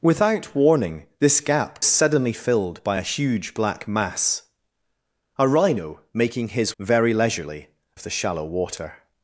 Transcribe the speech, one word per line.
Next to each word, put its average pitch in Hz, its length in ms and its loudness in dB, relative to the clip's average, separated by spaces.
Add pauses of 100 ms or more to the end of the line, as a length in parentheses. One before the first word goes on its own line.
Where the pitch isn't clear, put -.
Without 202 520 2
warning 139 500 2 (140)
this 143 220 4
gap 147 440 -2
suddenly 147 460 2
filled 104 540 -2
by 98 140 0
a 90 120 -4
huge 123 460 -2
black 107 340 -4
mass 101 540 -2 (1000)
a 135 80 4
rhino 131 520 0 (120)
making 117 360 -2
his 110 300 -2
very 117 360 2
leisurely, 80 560 -2 (240)
of - 100 -20
the 90 60 -10
shallow 85 340 -4
water. 87 520 -6 (280)